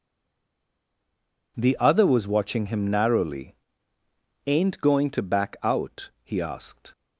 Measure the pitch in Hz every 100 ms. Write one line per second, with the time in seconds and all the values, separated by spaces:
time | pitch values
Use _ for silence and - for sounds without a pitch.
0 | _ _ _ _ _ _ _ _ _ _
1 | _ _ _ _ _ - 123 127 127 180
2 | 190 127 101 104 101 117 98 107 101 104
3 | 117 113 82 69 67 _ _ _ _ _
4 | _ _ _ _ - 147 190 - 143 143
5 | 143 - 95 98 101 - 113 123 69 -
6 | - _ _ 98 82 71 - - - _
7 | _